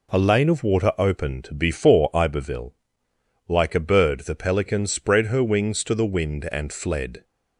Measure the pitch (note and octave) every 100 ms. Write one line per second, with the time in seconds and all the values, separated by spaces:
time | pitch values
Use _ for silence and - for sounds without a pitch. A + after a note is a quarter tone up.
0 | _ F#2+ G2 A2+ D3+ E3+ A2 F#2+ G2 -
1 | G2 F2+ C#2+ C2 - D2 E2+ - D#3 G2
2 | D2 E2+ E2 C#2+ C2+ B1 B1 _ _ _
3 | _ _ _ _ - E2+ D#2+ F2+ D#2+ G2
4 | D#2+ C2 D2 D#2 F#2 G2 G2 G#2 G2+ -
5 | - G#2 A2 C3 A#2 G#2 G#2 G#2 - A2
6 | A2+ F#2 D#2 D2 D#2+ D2 D2+ - F2+ D2+
7 | B1+ B1 _ _ _